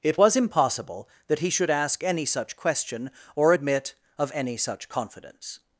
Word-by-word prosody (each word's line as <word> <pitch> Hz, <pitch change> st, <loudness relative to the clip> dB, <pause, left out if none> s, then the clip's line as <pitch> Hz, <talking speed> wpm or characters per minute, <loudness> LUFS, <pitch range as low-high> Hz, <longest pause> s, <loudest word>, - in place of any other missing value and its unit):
It 155 Hz, +3 st, 0 dB
was 210 Hz, +6 st, +7 dB
impossible 235 Hz, -4 st, 0 dB, 0.2 s
that 150 Hz, -, +1 dB
he 175 Hz, +3 st, -1 dB
should 180 Hz, -1 st, +2 dB
ask 145 Hz, -1 st, +1 dB
any 170 Hz, -5 st, -1 dB
such -, -, -2 dB
question, 125 Hz, +3 st, -2 dB, 0.2 s
or 155 Hz, +3 st, +6 dB
admit 140 Hz, -5 st, +1 dB, 0.2 s
of 145 Hz, -2 st, -2 dB
any 125 Hz, -5 st, -4 dB
such -, -, -4 dB
confidence. -, -, -9 dB
150 Hz, 165 wpm, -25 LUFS, 140-180 Hz, 0.2 s, was